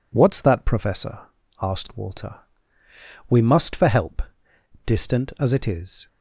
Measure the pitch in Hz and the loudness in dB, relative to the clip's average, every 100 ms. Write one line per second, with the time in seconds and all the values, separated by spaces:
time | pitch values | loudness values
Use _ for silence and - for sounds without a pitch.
0 | _ - 185 - 143 120 - 113 104 90 | _ 2 4 4 2 2 0 -2 -2 -4
1 | - - - _ _ _ 95 95 - 113 | -6 -12 -20 _ _ _ -6 -6 -8 -12
2 | 98 - 101 107 _ _ _ _ _ - | -10 -10 -12 -16 _ _ _ _ _ -20
3 | - - - 120 113 160 - - 160 107 | -20 -20 2 2 4 4 2 2 2 2
4 | 82 - - _ _ _ _ - - 113 | 0 -6 -8 _ _ _ _ -12 -2 0
5 | - 123 135 - 135 131 120 85 90 - | 0 -2 -4 -4 -2 0 -2 -6 -6 -8
6 | - _ | -8 _